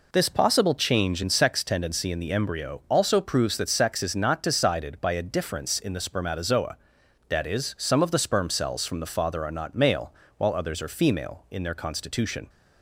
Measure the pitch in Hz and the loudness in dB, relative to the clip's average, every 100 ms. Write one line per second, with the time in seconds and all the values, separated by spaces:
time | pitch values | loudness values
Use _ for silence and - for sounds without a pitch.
0 | _ 185 - - 214 - 190 147 - 117 | _ 2 2 4 4 6 4 2 2 4
1 | 92 87 95 - 135 - - 95 85 - | 4 0 0 2 2 2 -2 -2 -2 -2
2 | 92 85 82 101 101 82 67 71 _ 147 | -4 -4 -2 0 0 -4 -6 -10 _ 2
3 | 196 202 - 131 113 - 98 - 117 - | 4 2 2 2 2 0 -2 2 2 2
4 | 92 101 107 160 175 - 101 82 76 - | -4 0 0 0 0 2 2 2 -6 -4
5 | 90 87 90 - - 80 65 - 101 92 | -2 -2 -2 -4 -4 -6 -4 -6 -4 -6
6 | - 95 87 80 90 120 82 - _ _ | -4 -4 -2 -4 0 0 0 -10 _ _
7 | _ _ _ 78 80 110 139 - - 135 | _ _ _ -2 -2 -4 -4 -6 2 2
8 | 170 170 - 104 85 - 69 64 - 85 | 4 2 2 0 0 -2 -2 -4 -4 -6
9 | 82 - 82 85 78 80 78 113 139 78 | -4 -2 -2 -2 -6 -6 -6 2 2 2
10 | - _ - _ 104 87 82 78 78 - | -4 _ -20 _ 0 0 -4 -6 -8 2
11 | 165 90 62 - _ 95 87 85 80 - | 2 2 -4 -12 _ -6 -4 -4 -6 -8
12 | - - 113 - 55 _ _ _ | -6 -4 -2 -4 -12 _ _ _